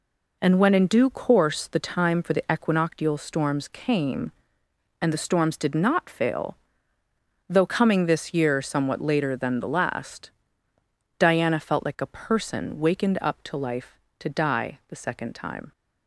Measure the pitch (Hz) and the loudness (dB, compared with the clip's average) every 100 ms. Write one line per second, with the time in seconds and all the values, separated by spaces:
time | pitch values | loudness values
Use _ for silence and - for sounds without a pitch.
0 | _ _ _ _ 185 185 196 196 185 226 | _ _ _ _ 2 6 6 6 4 4
1 | 262 - - 233 156 156 - 160 - - | 4 0 4 4 4 -2 -4 -4 -4 0
2 | 170 170 - 151 - 160 - 160 165 - | 2 0 0 -2 0 -2 0 0 -2 -2
3 | 156 147 - 165 147 143 - - - 214 | -4 -4 -4 -2 0 -2 -6 -8 -2 0
4 | 143 80 113 _ _ _ _ _ _ _ | 0 -4 -8 _ _ _ _ _ _ _
5 | 165 151 - 180 160 - 147 151 208 349 | -2 -2 0 2 2 0 -2 0 0 -2
6 | - - 117 - - - _ _ _ _ | -6 -4 -2 -2 -8 -12 _ _ _ _
7 | _ _ _ _ _ 185 180 - 233 196 | _ _ _ _ _ 2 2 2 4 4
8 | 170 160 - 170 156 135 - 147 135 123 | 2 0 0 0 2 0 -2 -2 -2 -2
9 | 151 147 139 127 127 123 107 160 175 - | 0 0 0 -4 -2 -2 -2 -2 -2 -4
10 | - - - _ _ _ _ _ _ _ | -12 -20 -20 _ _ _ _ _ _ _
11 | _ _ 170 165 165 156 - 147 147 - | _ _ 4 4 2 0 -2 -2 -2 -8
12 | 135 - - 220 - - 127 151 156 185 | -10 -10 -4 -4 -2 -8 -8 -2 -2 0
13 | 196 190 156 - - 143 131 123 - _ | -2 0 -2 -6 -10 -8 -6 -6 -10 _
14 | _ _ 160 143 156 120 113 - _ 160 | _ _ -6 -2 0 -2 -4 -12 _ -12
15 | - 117 117 - 82 55 - _ _ _ | -10 -8 -12 -10 -10 -10 -14 _ _ _